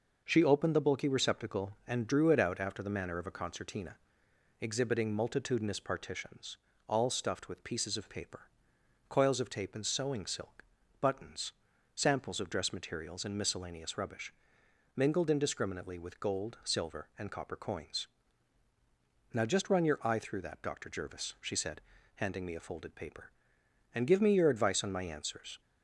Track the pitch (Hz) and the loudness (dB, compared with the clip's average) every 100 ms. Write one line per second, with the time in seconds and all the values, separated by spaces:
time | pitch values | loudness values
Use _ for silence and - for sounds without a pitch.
0 | _ _ - 160 165 143 165 156 143 139 | _ _ 2 4 8 6 6 4 4 4
1 | 147 135 - 104 113 101 98 - - 120 | 2 2 2 0 -2 -4 -4 -10 -4 -2
2 | 110 143 160 139 90 92 98 - 98 101 | 2 4 6 6 4 2 -4 -4 -2 -2
3 | 90 87 87 - 87 - 92 110 85 - | -2 -4 -6 -6 -8 -6 -8 -6 -8 -12
4 | _ _ _ _ _ _ 117 107 117 117 | _ _ _ _ _ _ -4 0 2 2
5 | 110 104 117 139 - 123 107 98 - 90 | 2 0 0 -2 0 0 0 -4 -4 -6
6 | - 92 - - - - _ _ - 110 | -4 -10 -10 -14 -14 -16 _ _ -2 2
7 | 123 - 110 92 - - - 120 107 107 | 2 0 -2 -4 -6 -12 -6 -4 -2 -4
8 | - - - - - _ _ _ _ _ | -6 -12 -12 -16 -18 _ _ _ _ _
9 | _ - 135 123 120 107 95 113 101 - | _ 4 4 4 -2 -4 -6 -4 -4 -2
10 | 135 131 90 - - - _ _ _ _ | -2 -4 -4 -8 -8 -16 _ _ _ _
11 | 135 - 73 - - _ _ _ _ - | 2 2 -12 -10 -10 _ _ _ _ 0
12 | 151 139 - 92 92 95 90 95 - 82 | 2 2 -2 -6 -2 -2 -2 -6 -8 -8
13 | 80 87 107 101 98 92 90 82 80 - | -8 -8 -4 -2 -2 -2 -8 -10 -8 -6
14 | 92 - - _ _ _ _ _ _ - | -6 -6 -14 _ _ _ _ _ _ 0
15 | 139 165 160 147 147 - 104 90 92 87 | 2 4 2 2 0 0 -4 -4 -8 -8
16 | 87 - 107 95 107 - - - 82 78 | -10 -4 -2 0 -4 -8 -2 -2 -2 -8
17 | - - 104 - 76 85 - 90 - - | -12 -10 -8 -8 -8 -8 -4 -6 -6 -8
18 | - _ _ _ _ _ _ _ _ _ | -8 _ _ _ _ _ _ _ _ _
19 | _ _ _ 120 113 190 - 190 160 139 | _ _ _ 0 2 2 4 4 4 2
20 | 113 110 - 101 80 - - - - - | 2 0 -2 -6 -6 -8 -8 -8 -8 -8
21 | 73 - - - - 101 - 76 _ - | -8 -6 -10 -8 -6 -4 -4 -8 _ -20
22 | _ - 101 92 90 82 - 82 82 - | _ -4 -4 -2 -6 -8 -8 -10 -10 -12
23 | 78 - - _ _ _ _ _ _ 117 | -12 -12 -20 _ _ _ _ _ _ -4
24 | 123 190 214 202 165 113 107 95 104 92 | 4 6 6 6 6 6 2 2 -2 -4
25 | 90 76 - - - - _ _ | -4 -6 -8 -10 -16 -18 _ _